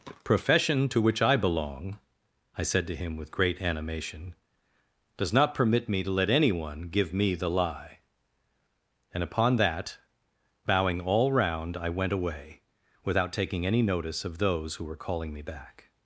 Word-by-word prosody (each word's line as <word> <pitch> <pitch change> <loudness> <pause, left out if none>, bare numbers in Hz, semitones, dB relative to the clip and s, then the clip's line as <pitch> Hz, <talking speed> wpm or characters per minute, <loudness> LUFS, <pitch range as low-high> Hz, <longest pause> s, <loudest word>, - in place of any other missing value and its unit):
"The - - -14
profession 135 -3 +3
to 120 - +2
which 110 0 +2
I 140 - +6
belong," 85 - -2 0.6
I - - -2
said - - +1
to - - -5
him 85 -3 -6
with 80 -1 -10
great 90 +1 0
animation, 80 0 -5 0.8
"does - - -2
not 145 +5 +5
permit 120 -3 +2
me 95 -3 0
to 95 - -5
let 95 0 +1
anyone 85 - +2
give 95 -2 0
me 95 -1 +1
the 85 0 -3
lie." 85 -4 -3 1.1
And 90 - -3
upon 115 +7 +2
that, 95 -7 0 0.7
bowing 95 -2 +2
all 110 +9 +2
round, 85 -9 0
I 85 -1 -4
went 95 +3 -2
away, 80 -5 -5 0.4
without - - +1
taking 90 -1 -3
any 115 +5 +3
notice 85 -4 -2
of 85 -2 -8
those 85 -6 -1
who 85 - -9
were 80 0 -9
calling 80 -4 -6
me 75 0 -11
back. - - -14
90 Hz, 165 wpm, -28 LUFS, 80-105 Hz, 1.1 s, I